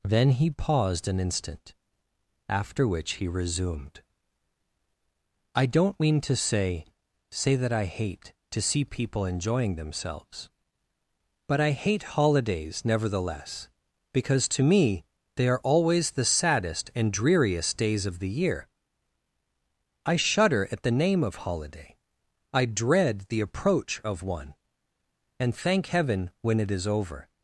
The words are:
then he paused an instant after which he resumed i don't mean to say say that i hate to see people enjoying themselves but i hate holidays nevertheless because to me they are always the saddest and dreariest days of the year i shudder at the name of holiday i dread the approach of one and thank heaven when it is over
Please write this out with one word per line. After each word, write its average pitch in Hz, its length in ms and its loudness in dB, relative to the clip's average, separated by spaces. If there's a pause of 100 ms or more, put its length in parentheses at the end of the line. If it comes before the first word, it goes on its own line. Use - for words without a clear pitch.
then 113 280 4
he 139 180 4
paused 107 580 0
an 95 120 0
instant - 560 -4 (760)
after 104 380 -2
which 85 260 -2
he 95 140 -4
resumed 85 720 -4 (1500)
i 131 140 2
don't 170 320 2
mean 151 220 4
to 135 140 0
say 92 500 0 (440)
say - 260 0
that 127 160 -2
i 110 140 0
hate 95 480 -6 (160)
to 110 140 -4
see 143 200 0
people 110 420 -4
enjoying 95 500 0
themselves 78 760 -10 (1000)
but 143 140 0
i 151 100 2
hate - 460 -2
holidays 113 680 2
nevertheless 98 840 -2 (420)
because 135 380 2
to - 140 0
me 139 440 4 (300)
they 123 140 2
are 127 140 0
always 165 480 2
the 127 140 -2
saddest 113 680 0
and 110 180 0
dreariest 104 640 2
days 107 300 0
of 90 140 -6
the 95 100 -4
year 117 380 -4 (1400)
i 165 100 2
shudder 160 560 2
at - 120 -10
the 120 160 2
name 180 240 2
of - 240 -6
holiday 78 500 -8 (560)
i 131 120 2
dread 117 640 0
the 110 140 -2
approach - 600 -2
of 101 220 -6
one 78 300 -6 (840)
and 123 160 0
thank 185 320 0
heaven 113 460 -2 (100)
when 113 180 2
it 104 100 0
is 92 180 -2
over 98 420 -4 (140)